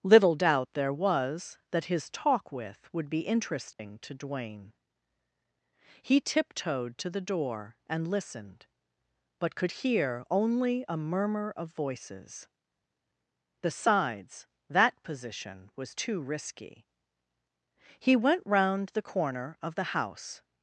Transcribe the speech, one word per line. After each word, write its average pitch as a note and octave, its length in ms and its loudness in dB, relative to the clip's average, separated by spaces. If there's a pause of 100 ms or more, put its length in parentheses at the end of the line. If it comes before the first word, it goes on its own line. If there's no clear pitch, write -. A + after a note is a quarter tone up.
Little G3 300 10
doubt D3+ 400 2
there C#3 200 0
was D#3 640 0 (100)
that E3+ 160 0
his E3+ 240 -2
talk - 420 0
with A2 400 -10
would D#3 160 -4
be D#3 200 -4
interesting C3+ 720 -4
to - 160 -12
Duane. A2+ 580 -8 (1300)
He C#4 180 4
tiptoed C3 760 -2
to - 120 -6
the F#3+ 120 -4
door C3 540 -4 (100)
and D#3+ 220 -2
listened, A#2 580 -6 (720)
but - 180 -2
could - 280 -2
hear C#3+ 480 2
only B3 560 2
a E3 100 -2
murmur G#3 600 -2
of D#3+ 160 -8
voices. B2 720 -8 (1120)
Besides, D3+ 840 0 (220)
that G3 340 4
position G#2+ 720 -10
was C3 220 -10
too G3+ 240 -4
risky. - 680 -10 (1120)
He C4 160 6
went C4 300 4
round G3 480 2
the G#3+ 100 -2
corner C#3 580 -4
of D#3+ 140 -6
the F3+ 200 -4
house. - 480 -6 (200)